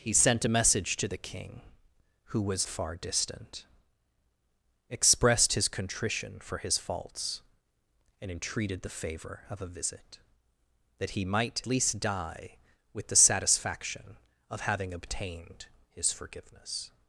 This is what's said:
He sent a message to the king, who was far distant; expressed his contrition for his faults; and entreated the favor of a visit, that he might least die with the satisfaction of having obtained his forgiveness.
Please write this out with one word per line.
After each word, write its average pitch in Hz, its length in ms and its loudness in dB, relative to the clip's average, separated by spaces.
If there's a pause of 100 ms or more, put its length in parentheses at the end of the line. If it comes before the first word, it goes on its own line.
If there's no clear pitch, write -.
He 110 100 -2
sent 120 320 6
a 120 40 4
message 113 480 4
to - 120 -2
the 95 100 -6
king, 98 420 -12 (720)
who 113 80 2
was 98 260 0
far 82 300 -6
distant; - 680 -4 (1200)
expressed - 640 6
his - 160 2
contrition 101 680 -4
for - 180 -8
his 90 220 0
faults; - 640 -6 (760)
and 98 120 -8
entreated 92 500 -2
the - 160 -8
favor 85 540 -8
of 101 100 -8
a 90 120 -8
visit, - 460 -8 (760)
that 98 140 -4
he 98 160 0
might 107 400 0
least 123 340 2
die 92 560 -4 (380)
with 104 140 -8
the - 120 6
satisfaction - 960 2 (340)
of 110 120 -6
having 95 320 -2
obtained 85 720 -6 (240)
his - 200 0
forgiveness. - 840 -10 (160)